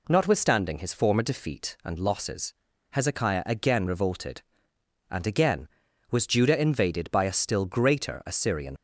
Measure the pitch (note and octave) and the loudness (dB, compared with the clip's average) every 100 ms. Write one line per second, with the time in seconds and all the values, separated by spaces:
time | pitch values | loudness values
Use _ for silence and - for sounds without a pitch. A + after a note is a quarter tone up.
0 | - F3 F3+ G#3 - A2+ E2+ D#2 F#2 - | 2 2 4 2 4 2 0 -4 -8 0
1 | A2 G#2+ A#2 - - C#2+ - - - E2+ | 2 2 0 -4 -6 -8 -12 -12 -10 -4
2 | F#2+ G2+ - - - _ _ _ _ C#3 | -2 -2 -6 -8 -10 _ _ _ _ -2
3 | C3+ - A2 F#2+ - A2+ C3+ A#2+ F#2 F2+ | -2 0 0 0 -2 -2 0 2 0 0
4 | G2 F2+ - C2 _ _ _ _ _ _ | -2 -2 -10 -12 _ _ _ _ _ _
5 | _ F#2 F2 G#2 D#3 D#2 D2 _ _ _ | _ -4 -2 2 2 0 -8 _ _ _
6 | _ A#2+ - A#2+ B2 D3+ D3+ C3+ F#2 E2+ | _ -2 2 4 4 4 2 2 0 0
7 | E2 G2+ F#2+ F#2+ - G#2+ F#2+ A#2+ B2+ C#3+ | 0 0 0 -2 -2 0 0 2 2 2
8 | - - - - A#2 D#2+ C2+ C#2 | -2 -10 -8 -4 -2 -2 -4 -10